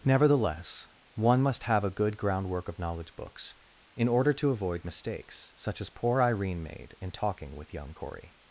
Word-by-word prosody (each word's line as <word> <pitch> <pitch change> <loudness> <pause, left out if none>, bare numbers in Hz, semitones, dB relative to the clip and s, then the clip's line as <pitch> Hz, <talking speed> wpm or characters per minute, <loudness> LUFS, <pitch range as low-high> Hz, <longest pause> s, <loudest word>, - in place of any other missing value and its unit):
Nevertheless, 135 - +4 0.3
one 120 +4 +5
must 135 -3 +1
have 110 -3 +3
a 100 - 0
good 105 +2 0
groundwork 95 -3 -2
of - - -9
knowledge 85 -1 -6
books - - -9 0.4
in 115 - +3
order 125 +5 +5
to 145 +1 +1
avoid 95 -9 -2
mistakes 85 -1 -5
such - - -5
as - - -5
poor 120 +2 +2
Irene 100 -8 +1
made 80 +1 -13
in 95 -1 -7
talking 95 -10 -4
with 75 +2 -14
young 75 +2 -10
Corey. 80 - -12
100 Hz, 175 wpm, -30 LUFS, 85-120 Hz, 0.4 s, one